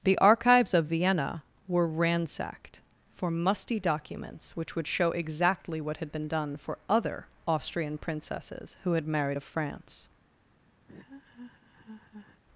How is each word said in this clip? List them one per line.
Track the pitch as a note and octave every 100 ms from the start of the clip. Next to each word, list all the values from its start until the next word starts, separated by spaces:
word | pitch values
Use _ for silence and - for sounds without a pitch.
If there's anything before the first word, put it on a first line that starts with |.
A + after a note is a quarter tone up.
The | F#3 F#3+
archives | G3 A3 B3 B3 A3
of | E3+ D3+
Vienna | E3 F3+ F#3 C#3 D#3 - _ -
were | F3 E3+
ransacked | D#3+ E3+ E3+ E3 - - - - - _ _ _ -
for | F3
musty | E3 F3 G#3 - A3
documents | F3+ D3+ - - - D#3+ - -
which | D#3+
would | - D3
show | - E3+
exactly | - D#3 D3+ F3 F#3+ - D#3+
what | D3+ D3+
had | D3+
been | D3+ D3+
done | D#3+ D3 C#3+
for | - - -
other | A3+ F3+ E2 - _ -
Austrian | D#3+ - E3+ D3+ D3+
princesses | - D#3 - - - - - -
who | F3+
had | E3 D3+
married | D#3 C#3
of | C#3+
France. | - E3 D3 - - - - _ _ _ _ _ _ _ _ - - C#4 - A#3+ A#3+ _ _ _ A3 G#3+ - G#3+ G3+ _ _